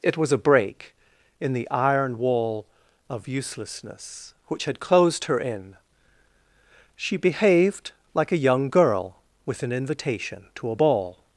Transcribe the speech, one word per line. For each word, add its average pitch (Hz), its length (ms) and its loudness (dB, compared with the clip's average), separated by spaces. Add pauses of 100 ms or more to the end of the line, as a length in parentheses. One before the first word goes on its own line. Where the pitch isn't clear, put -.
It 175 140 0
was 151 140 0
a 143 60 4
break 110 560 2 (460)
in 135 140 -4
the 123 160 -4
iron 135 500 0
wall 113 480 -2 (440)
of 117 180 -10
uselessness - 1040 -12 (140)
which - 180 -6
had 139 140 -6
closed 175 460 4
her 131 140 0
in; 98 360 -8 (1200)
she - 220 -4
behaved 185 760 2 (220)
like 156 180 0
a 185 60 2
young 131 320 2
girl 104 460 2 (300)
with - 180 -6
an 120 80 -4
invitation 127 720 -6 (120)
to 120 160 -6
a 113 40 -4
ball. 110 440 2 (180)